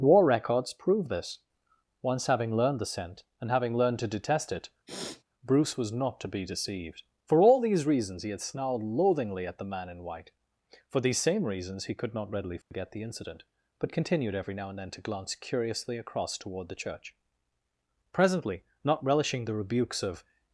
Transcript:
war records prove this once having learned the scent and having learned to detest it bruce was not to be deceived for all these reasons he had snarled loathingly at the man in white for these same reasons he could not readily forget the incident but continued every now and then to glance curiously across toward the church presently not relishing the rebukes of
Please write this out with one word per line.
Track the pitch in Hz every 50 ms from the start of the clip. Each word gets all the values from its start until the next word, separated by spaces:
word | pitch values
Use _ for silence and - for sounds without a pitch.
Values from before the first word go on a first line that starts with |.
war | 131 139 170 202 185
records | 147 120 110 - - 120 123 123 - -
prove | _ - 175 196 220 180 123
this | 98 87 - - - - _ _ _ _ _ _ _ _ _ _ _ _
once | - 127 127 127 -
having | - 135 117 120 113 110
learned | 110 120 135 143 113
the | 104
scent | - - - 90 85 - - - _ _ _
and | 123 117
having | 123 131 120 117 117
learned | 120 123 123 120 113
to | 120
detest | 104 110 101 - - 151 156 - -
it | 92 85 - - _ _ _ - - - - - - - _ _ _ _ -
bruce | 120 131 143 156 - - -
was | 120 104
not | 110 123 135 127 107 _
to | - 98
be | - 101 92
deceived | 87 95 - - - 101 92 85 80 - - _ _ _ _ _
for | - 156 160
all | 190 226 262 262
these | 233 226 208 170 139
reasons | 151 151 131 107 95 92 90 90
he | 107
had | 101 95
snarled | - - - 135 135 131 127 117
loathingly | 107 107 110 139 185 196 180 147 123 104 95 92 90
at | 87 85 -
the | 101
man | 98 95 92 90 87
in | 87 85
white | 87 85 82 82 82 - _ _ _ _ _ _ _ _ - - _ _
for | - 139
these | 117 127 120 -
same | - 160 185 220 175
reasons | 113 98 92 90 92 95 98 -
he | - 117
could | - - 117 110
not | 110 104 98
readily | 104 101 98 92 87 85
forget | _ _ - 95 92 -
the | - 104 107
incident | 117 113 - 104 90 80 - - _ _ _ _ _ _ _
but | - -
continued | - 165 160 - 180 160 127 104 95
every | 98 92 - 98
now | 101 98 98
and | 98 98
then | 95 90
to | - -
glance | 90 110 107 95 95 - -
curiously | _ - - 143 123 117 113 107 - - - 120 117
across | 110 - - 117 92 - -
toward | - - 101 92 92 92 85
the | 95
church | - - 101 - - - - _ _ _ _ _ _ _ _ _ _ _ _ _ _ _ _ _ _ _ _
presently | - - 185 190 185 175 127 107 92 - _ _ _ _
not | - 139 156 - 139
relishing | 131 139 151 147 - - 127 117
the | 110 107
rebukes | 107 104 98 117 123 120 117 - -
of | - 98 85 - _ _ _ _ _ _